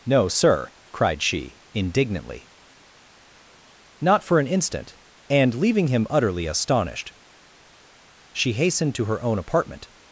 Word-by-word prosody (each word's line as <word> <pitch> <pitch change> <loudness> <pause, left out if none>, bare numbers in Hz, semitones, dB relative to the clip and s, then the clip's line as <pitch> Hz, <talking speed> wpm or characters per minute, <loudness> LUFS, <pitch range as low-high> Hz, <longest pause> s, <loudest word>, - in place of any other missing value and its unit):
"No, 130 -4 +3
sir," - - +3 0.2
cried - - 0
she, - - -2
indignantly, 100 +1 -3 1.5
"not 190 +7 +4
for 170 -3 +3
an 140 - -1
instant!" 190 0 -2 0.3
and 135 -4 +4
leaving 205 - +2
him 120 -4 0
utterly 105 - 0
astonished, 75 - -1 1.2
she 125 - 0
hastened 160 - +1
to 120 -3 -3
her 110 -1 -3
own 115 -3 -1
apartment. 90 - -3
130 Hz, 120 wpm, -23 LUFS, 110-160 Hz, 1.5 s, not